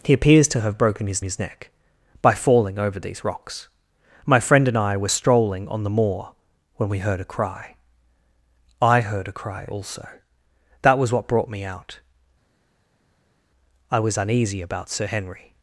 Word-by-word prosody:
"He 145 - +4
appears 150 +2 +7
to 125 - -1
have 105 -1 -4
broken 110 -2 +1
his 100 -1 -3
his 95 0 -7
neck - - -10 0.5
by - - +6
falling 105 -5 +2
over 100 -1 -3
these 90 - -11
rocks. - - -8 0.6
My - - +5
friend 140 -2 +5
and 125 -2 +1
I 100 -2 0
were 100 0 -3
strolling 105 -3 +2
on 110 -1 -6
the 100 - -4
moor 105 -3 -2 0.4
when 110 -3 -3
we 100 -2 -3
heard 100 -2 -3
a 95 - -11
cry." - - -7 1.0
"I 120 0 +5
heard 100 -3 -6
a 100 - -12
cry - - -10
also. 100 -1 -10 0.7
That 130 0 +6
was 125 -3 0
what 120 -4 -1
brought 115 0 0
me 100 -2 -9
out. 95 -1 -13 1.9
I - - +2
was 110 -2 -1
uneasy 105 -2 -1
about 90 +1 -9
Sir 105 - -3
Henry." 100 -4 -8
105 Hz, 170 wpm, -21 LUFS, 100-120 Hz, 1.9 s, appears